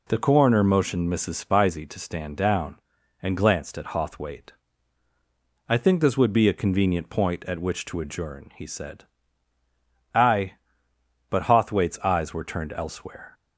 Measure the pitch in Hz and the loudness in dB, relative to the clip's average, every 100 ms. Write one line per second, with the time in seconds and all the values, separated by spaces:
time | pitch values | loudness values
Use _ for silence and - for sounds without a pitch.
0 | _ - - 147 135 110 98 98 92 90 | _ -2 4 4 6 6 4 4 2 -2
1 | 87 87 - 82 - 101 98 80 76 - | -2 -2 -4 -8 0 2 2 0 -12 -14
2 | - 87 76 76 101 98 73 - _ _ | -10 -8 -8 -2 0 0 -4 -12 _ _
3 | _ _ 92 90 107 87 - - 78 85 | _ _ -6 2 2 2 -2 -12 -6 -6
4 | 78 - 73 69 - _ _ _ _ _ | -6 -8 -12 -12 -18 _ _ _ _ _
5 | _ _ _ _ _ _ - 120 190 180 | _ _ _ _ _ _ -2 2 2 4
6 | 151 135 120 107 107 87 101 92 95 87 | 2 2 2 4 2 2 0 2 2 0
7 | 78 - 95 87 - 85 90 87 - 85 | -4 -2 -2 -2 -8 -4 -4 -4 -6 -8
8 | 76 80 80 69 - - 78 - 73 - | -6 -8 -8 -10 -18 -16 -14 -12 -12 -14
9 | _ _ _ _ _ _ _ _ _ _ | _ _ _ _ _ _ _ _ _ _
10 | _ 117 123 104 98 _ _ _ _ _ | _ 2 4 2 -2 _ _ _ _ _
11 | _ _ _ 95 87 117 - 104 85 - | _ _ _ -4 4 4 4 0 0 0
12 | 98 90 78 - 76 87 78 76 78 - | 0 0 -2 -8 -8 -8 -8 -6 -8 -8
13 | - - - _ _ | -16 -18 -20 _ _